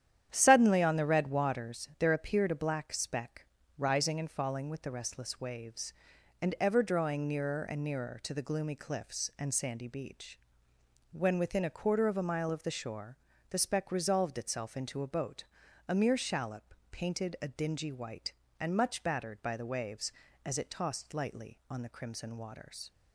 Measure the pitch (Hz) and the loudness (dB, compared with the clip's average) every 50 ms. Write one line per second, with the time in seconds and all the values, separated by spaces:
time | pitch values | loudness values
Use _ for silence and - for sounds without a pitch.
0 | _ _ _ _ _ _ - - - 262 269 254 233 214 190 180 175 160 160 156 | _ _ _ _ _ _ 0 6 10 10 12 12 10 8 8 6 6 4 4 2
1 | 151 147 160 156 147 139 139 143 143 139 127 127 117 117 120 - - - 147 _ | 4 4 4 4 4 2 0 2 2 2 0 -2 -6 -8 -10 -12 -14 -14 -2 _
2 | 170 160 160 160 - - - 208 202 185 160 143 156 156 156 156 - - - - | 4 4 4 4 0 0 2 2 4 4 2 0 0 -2 -2 -2 -4 -6 -6 -6
3 | - - - 120 117 - _ - - _ _ _ _ _ _ - 139 135 135 143 | -4 -4 -4 -6 -6 -6 _ -20 -20 _ _ _ _ _ _ -2 0 2 4 4
4 | 139 165 156 160 160 156 - - 135 135 135 135 135 147 156 - - 143 123 123 | 2 2 0 -2 -4 -6 -4 -4 -2 -2 -2 -4 -4 -6 -6 -6 -6 -6 -6 -4
5 | 120 - - - 120 - - - 131 127 123 117 117 113 113 - - - - _ | -6 -6 -8 -8 -8 -8 -8 -6 -6 -6 -6 -8 -10 -12 -10 -10 -10 -10 -12 _
6 | - - - - _ _ _ _ - 185 175 - - 202 202 240 233 190 180 170 | -20 -20 -20 -20 _ _ _ _ 0 0 2 2 0 4 4 4 4 4 2 2
7 | 160 151 147 147 147 147 147 147 143 143 143 151 - - 151 147 147 151 143 131 | 2 0 0 0 0 0 0 0 0 -2 -2 -4 -4 -4 -4 -4 -2 -2 -2 -4
8 | 120 120 120 113 - - 143 143 127 - 151 156 156 151 147 - - - 147 110 | -4 -6 -8 -10 -8 -6 -6 -6 -4 -2 -2 -2 -2 -4 -6 -8 -6 -6 -6 -6
9 | 110 - - - - - _ - 143 143 - - - 131 117 113 123 120 117 139 | -6 -8 -6 -6 -6 -6 _ -4 -4 -2 -2 -2 -2 -2 -6 -6 -10 -8 -8 -10
10 | 135 - - _ - - - _ _ _ _ _ _ _ _ _ _ _ _ _ | -10 -10 -12 _ -18 -18 -18 _ _ _ _ _ _ _ _ _ _ _ _ _
11 | _ _ - 156 170 185 185 180 135 - - 196 180 156 - - - 214 214 214 | _ _ -4 0 2 2 4 2 0 0 2 0 0 0 -4 0 2 2 4 4
12 | 226 220 196 196 185 175 170 165 165 160 160 156 - 165 - - - 127 110 107 | 4 2 2 0 0 0 0 0 0 -2 -2 -2 -4 -4 -4 -4 -6 -6 -6 -6
13 | 104 113 131 _ _ _ _ _ _ _ - 180 - - - 196 - - 185 185 | -10 -12 -16 _ _ _ _ _ _ _ -2 -2 0 2 2 0 0 0 -4 0
14 | 160 185 190 190 185 156 135 120 - - - 123 113 113 - 131 131 127 - 139 | 2 2 4 4 2 0 -2 -6 -6 -4 -4 -4 -6 -6 -6 -8 -8 -6 -4 -6
15 | 139 131 - 170 139 - - - - _ _ - - - - - _ - 180 196 | -6 -2 -2 -2 -2 -4 -6 -14 -18 _ _ -20 -20 -20 -20 -16 _ 0 2 4
16 | 214 233 262 247 - - 196 147 123 110 107 107 _ _ - _ _ _ - - | 4 4 4 2 0 -2 -2 -2 -2 -4 -6 -10 _ _ -20 _ _ _ -8 -4
17 | 175 180 170 - 190 180 165 - - 147 - - 151 156 160 143 156 151 135 123 | -4 -2 -2 -2 -4 -4 -4 -6 -8 -8 -4 -2 -2 -2 -2 -2 -4 -6 -6 -6
18 | 120 113 113 - _ - _ _ _ _ _ _ - 165 180 208 240 254 - - | -8 -10 -10 -10 _ -14 _ _ _ _ _ _ -2 0 2 2 2 2 0 -4
19 | _ 175 151 127 117 113 107 - - 120 117 113 120 117 127 127 117 101 110 - | _ -2 -2 -2 -4 -6 -12 -6 -4 -4 -4 -2 -4 -4 -2 -2 -4 -4 -6 -8
20 | - - - - - - _ _ _ 139 135 143 - _ - - 185 - 135 - | -8 -8 -8 -12 -20 -20 _ _ _ -4 -4 -4 -4 _ -6 -4 -4 -4 -4 -6
21 | - _ - 151 143 113 - 113 113 110 113 _ _ _ 131 123 120 117 - - | -10 _ -4 -4 -4 -4 -6 -10 -14 -14 -16 _ _ _ -8 -8 -8 -8 -8 -10
22 | 131 117 113 - - 113 113 113 113 110 110 - - - - - - - _ _ | -10 -8 -8 -8 -8 -8 -8 -8 -10 -10 -12 -14 -16 -16 -14 -14 -14 -14 _ _
23 | _ _ | _ _